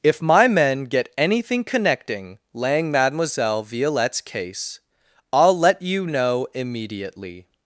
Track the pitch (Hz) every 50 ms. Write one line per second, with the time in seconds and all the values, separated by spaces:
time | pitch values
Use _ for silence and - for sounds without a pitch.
0 | - 151 151 - 165 160 160 190 240 254 214 170 147 135 135 135 135 120 135 127
1 | 123 - _ - 147 180 214 240 226 - 254 247 240 - - 240 208 175 139 -
2 | _ - 113 101 95 90 95 - _ _ _ 117 120 131 143 156 165 156 147 135
3 | 131 135 143 160 165 151 - 143 117 110 107 110 107 107 117 117 135 156 151 127
4 | 117 127 - - _ - - 110 92 90 95 - - - - - _ _ _ _
5 | _ _ _ _ _ _ - 139 160 185 190 175 160 180 190 190 180 180 190 196
6 | 190 165 151 131 127 123 123 123 131 - - 131 127 123 120 117 110 104 107 98
7 | 98 92 _ 95 98 92 87 90 90 _ _ _ _